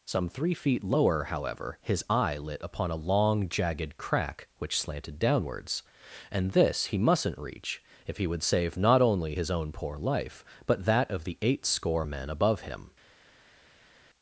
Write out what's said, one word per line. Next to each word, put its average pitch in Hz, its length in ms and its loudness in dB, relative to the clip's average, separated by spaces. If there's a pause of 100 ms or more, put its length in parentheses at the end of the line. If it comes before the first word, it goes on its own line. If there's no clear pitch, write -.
Some 90 240 0
three 170 240 -2
feet 131 300 0
lower, 95 420 2
however, 67 560 -6
his 95 260 0
eye 90 300 0
lit 73 240 -8
upon - 280 -2
a 80 60 -2
long 101 520 2
jagged 80 480 -2
crack - 520 -4 (100)
which - 220 -4
slanted 76 380 -8
downwards, 80 640 -2 (480)
and 95 220 0
this - 340 4
he 101 120 -2
mustn't 110 400 2
reach - 440 -10 (240)
if - 100 -6
he 98 100 0
would 82 160 -2
save 87 340 0
not 117 260 6
only 90 320 2
his 82 180 -2
own 80 220 0
poor 73 260 -6
life, 92 460 -4 (220)
but 92 200 0
that 113 240 4
of 87 140 -4
the 87 180 -6
eight 131 240 0
score 80 400 0
men 69 240 -6
above 92 340 2
him. 50 280 -10 (1300)